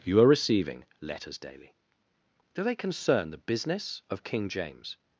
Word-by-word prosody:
You 95 +4 +4
are 120 - +11
receiving 100 - +4 0.2
letters - - -9
daily. - - -17 0.8
Do 185 - -3
they 245 +1 0
concern 175 - 0
the 80 - -12
business 165 - -4
of 95 - -7
King 105 -5 -4
James?" 85 -9 -7
115 Hz, 150 wpm, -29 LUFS, -, 0.8 s, are